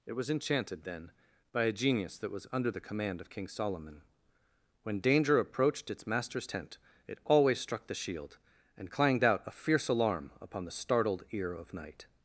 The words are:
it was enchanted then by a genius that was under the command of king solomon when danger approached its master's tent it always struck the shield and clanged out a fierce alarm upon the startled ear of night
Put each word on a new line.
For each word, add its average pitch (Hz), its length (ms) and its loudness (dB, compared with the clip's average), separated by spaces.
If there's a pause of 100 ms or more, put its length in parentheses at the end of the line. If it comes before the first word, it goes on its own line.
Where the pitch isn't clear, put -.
it 117 80 -8
was 120 160 -4
enchanted 131 540 -2
then 85 280 -8 (400)
by 117 140 2
a 113 60 4
genius 107 460 0
that 101 140 -6
was 98 200 -8
under 123 200 0
the 101 80 -8
command 101 420 -4
of - 100 -16
king 98 180 -8
solomon 80 540 -6 (800)
when 104 180 -4
danger 139 380 6
approached 131 520 0
its - 160 -8
master's 120 400 -4
tent - 340 -10 (280)
it - 180 -10
always 143 340 6
struck - 280 -8
the 104 80 -6
shield 78 440 -8 (380)
and 95 160 -12
clanged 131 340 4
out 107 220 4
a - 40 -8
fierce - 380 0
alarm 107 520 2
upon 95 240 -8
the 82 60 -8
startled 107 600 0
ear 92 200 -4
of 82 200 -12
night 78 340 -12 (180)